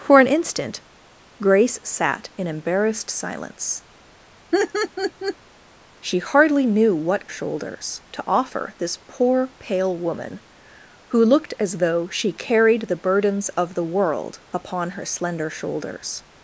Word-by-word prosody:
For 280 -1 +9
an 265 - +10
instant 295 +6 -1 0.6
Grace 205 +4 +5
sat - - +1
in 190 -3 -5
embarrassed 185 +8 -1
silence. - - -1 2.2
She 180 - -2
hardly 285 - +5
knew 215 -3 +4
what 175 +6 -2
shoulders - - -6
to - - -8
offer 260 - -1
this 175 -1 -3
poor, 255 0 0
pale 185 -3 -2
woman 170 -1 -6 0.7
who 230 -2 +5
looked 290 +5 +4
as 205 -2 -1
though 170 -1 +1
she 195 +1 -1
carried 225 +3 +3
the 180 -5 -2
burdens 200 +3 +1
of 175 +1 -2
the 175 - -2
world 170 -2 -2
upon 180 -1 -4
her 200 - -10
slender 170 -3 -3
shoulders. - - -6
195 Hz, 125 wpm, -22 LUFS, 175-230 Hz, 2.2 s, an